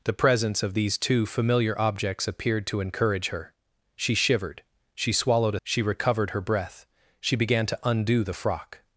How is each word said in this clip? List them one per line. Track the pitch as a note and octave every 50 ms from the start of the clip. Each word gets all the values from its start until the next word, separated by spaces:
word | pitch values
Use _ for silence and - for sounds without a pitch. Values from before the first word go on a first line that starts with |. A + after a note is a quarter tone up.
| _
The | - G#2+
presence | - - C#3 B2+ A2+ A2+ G#2+ G#2 - -
of | G2+ F#2+
these | A2 G#2+ G2+ -
two | - - - C3 A#2+ A2
familiar | - - - A#2 A#2 A#2+ B2 A2+ A2 G#2 -
objects | A2 A2 G#2 F#2+ A2 G2 F#2+ - -
appeared | - F#2 - - A#2+ A2 A2 G2
to | - - G#2
encourage | F#2+ F#2+ - - A2+ A2 G2+ F#2+ - -
her. | - E2+ E2 - _ _ _ _ _ _ _ _ _
She | - - - A2+
shivered, | - - - B2+ G#2 F#2+ D#2 D2 - _ _ _ _ _ _ _
she | - - A#2+
swallowed | G#2 - - B2+ A#2 A#2 A2+ G#2+ G#2
a | F#2 _
she | - - B2
recovered | G#2+ G#2 G2 - - B2+ A#2 A2 G#2 F#2
her | - G#2
breath, | F#2 - A2 G2+ F2+ - - - - _ _ _ _ _ _ _
she | - - C3+
began | A2+ A#2 G#2+ B2 A2+ A2
to | G#2+ - - -
undo | B2 A#2+ A2+ G#2+ G#2+ B2 A#2+ G#2
the | F#2+ F2+
frock. | - - A2 F2 D#2 - _ - - _ _ _